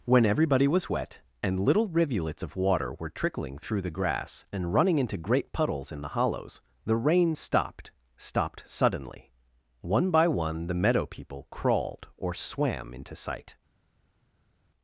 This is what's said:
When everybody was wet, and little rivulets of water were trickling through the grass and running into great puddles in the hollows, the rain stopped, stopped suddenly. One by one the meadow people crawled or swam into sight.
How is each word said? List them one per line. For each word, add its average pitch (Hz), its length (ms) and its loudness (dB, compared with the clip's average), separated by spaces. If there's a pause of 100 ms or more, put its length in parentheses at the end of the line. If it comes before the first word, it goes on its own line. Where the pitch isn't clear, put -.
When 120 200 6
everybody 135 420 4
was 170 220 0
wet, - 300 -4 (240)
and 95 160 0
little 165 280 4
rivulets 143 560 0
of 80 140 -6
water 87 420 2
were 80 120 -6
trickling 71 480 -4
through 101 240 -2
the 87 100 -4
grass 82 580 -4
and 90 240 -2
running 160 240 4
into 120 200 -2
great 98 340 0
puddles 143 400 -2
in 73 80 -8
the - 160 -8
hollows, 95 460 -2 (240)
the 113 120 2
rain 165 380 2
stopped, - 580 -2 (260)
stopped - 480 -4
suddenly. 71 680 -2 (480)
One 123 320 2
by 160 160 4
one 82 400 0
the 87 60 -2
meadow 95 320 2
people - 440 -14
crawled 73 680 -2
or 90 160 -4
swam 69 600 -4
into 65 220 -12
sight. - 400 -8 (1300)